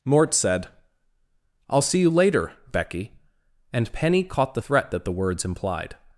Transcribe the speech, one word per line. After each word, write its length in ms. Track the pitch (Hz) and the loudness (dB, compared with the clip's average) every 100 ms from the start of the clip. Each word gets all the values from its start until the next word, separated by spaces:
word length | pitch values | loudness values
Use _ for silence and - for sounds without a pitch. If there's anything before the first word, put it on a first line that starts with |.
Mort 300 | 135 147 151 | 2 2 4
said, 340 | - 101 92 - _ _ _ _ _ _ _ _ _ - | 2 0 -2 -4 _ _ _ _ _ _ _ _ _ -2
"I'll 140 | 139 | 0
see 160 | 135 185 | 2 2
you 100 | 175 | 4
later, 440 | 165 190 143 82 - - | 4 4 2 -2 -10 -6
Becky," 480 | 87 82 85 101 - _ _ _ _ _ | -6 -4 -8 -10 -16 _ _ _ _ _
and 200 | 123 113 | -4 -4
Penny 300 | - 156 185 | -2 0 0
caught 320 | 185 - 139 | 0 -2 -2
the 60 | |
threat 360 | - - 139 - | -2 0 0 0
that 140 | 90 | -6
the 80 | - | -4
words 320 | 90 95 87 | -2 -2 -2
implied. 520 | 92 90 98 85 82 - - | -6 -6 -6 -6 -8 -16 -20